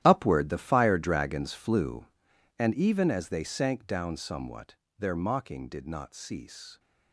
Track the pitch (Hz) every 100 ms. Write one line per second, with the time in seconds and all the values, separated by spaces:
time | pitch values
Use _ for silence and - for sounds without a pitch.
0 | 160 190 110 78 73 - - 127 117 92
1 | 82 78 71 73 71 - - 110 69 58
2 | - _ _ _ _ - 117 117 202 196
3 | 180 95 80 82 78 - 135 127 - 92
4 | 85 78 - 73 62 57 - _ _ _
5 | 101 85 92 131 - 71 64 73 67 80
6 | 69 - - 85 58 - - - _ _
7 | _